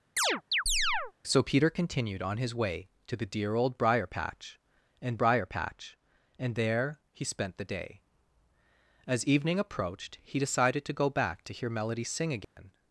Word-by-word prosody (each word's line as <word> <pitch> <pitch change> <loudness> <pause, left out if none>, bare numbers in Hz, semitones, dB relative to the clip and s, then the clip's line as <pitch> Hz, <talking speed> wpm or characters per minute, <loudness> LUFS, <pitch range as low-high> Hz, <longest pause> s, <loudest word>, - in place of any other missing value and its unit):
So 135 - +6
Peter 150 +5 +5
continued 130 - -2
on 95 +3 -2
his 125 -2 -2
way 110 -4 -2 0.2
to - - -4
the 115 - -4
dear 105 +2 -2
Old 125 +1 +1
Briar 115 -2 +4
patch - - -8 0.4
and 120 -3 -3
Briar 115 -2 +5
patch 90 - -7 0.4
and 125 -3 -3
there 120 +6 0
he 145 - -8
spent 100 -8 -4
the - - -6
day. - - -8 1.0
As 125 -3 0
evening 150 +6 +4
approached 100 - -4
he 140 - -4
decided 135 0 +3
to - - -4
go 140 -1 +1
back - - -1
to - - -9
hear 120 - -5
Melody 115 +1 -3
sing 160 +5 -2
again. 95 -4 -10
120 Hz, 160 wpm, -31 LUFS, 110-140 Hz, 1.0 s, So